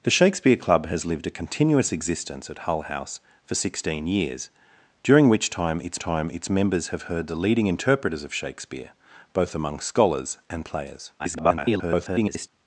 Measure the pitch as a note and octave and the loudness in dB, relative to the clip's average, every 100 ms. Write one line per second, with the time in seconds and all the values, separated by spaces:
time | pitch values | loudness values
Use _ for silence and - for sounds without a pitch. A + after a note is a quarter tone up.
0 | - - F#3 G3 C3 A#2+ - E2 E2 F2 | 0 6 4 6 4 4 6 4 4 -4
1 | E2+ D#2+ F2+ - F2 - D#3 C#3+ A2+ D2 | -2 -4 -6 -8 -10 0 2 4 2 -4
2 | - E2 - C#2 - - - D#2+ D2+ C#2+ | -4 -6 -6 -12 -14 -8 -4 -4 -4 -10
3 | C#2 - _ _ _ - G2 - E2+ D#2 | -10 -16 _ _ _ -6 -4 -6 -6 -4
4 | D#2+ G2 D2+ C2 - _ _ _ _ _ | -2 0 -2 -6 -14 _ _ _ _ _
5 | - D3 C#3 A2 - - E2+ D#2+ F2 - | 6 8 8 6 2 -2 -2 -2 -6 -8
6 | - D#2+ D#2 E2+ - G2 G2+ F#2 - F2+ | -2 -2 -2 -6 -2 0 2 0 -2 -8
7 | - E2+ D#2 E2 G2 A#2 G#2 E2+ - C3+ | -6 -6 -4 -2 2 2 2 0 2 2
8 | G2 D#2 D2 - C#2 - - C2+ B1 _ | 0 -6 -8 -8 -8 -12 -12 -12 -12 _
9 | _ - - F#2 F2 E2 D2 D2 - - | _ -20 -4 -2 0 -2 -6 -6 -4 4
10 | G2+ C#2 C2+ - _ E2+ D#2 D#2 C#2 C2+ | 4 2 -4 -12 _ -10 -6 -8 -8 -14
11 | - _ - - D#2+ E2+ - G#2 F2+ E2+ | -20 _ -8 0 0 0 0 -2 0 0
12 | - F2+ G#2 - - _ | 0 0 0 -4 -12 _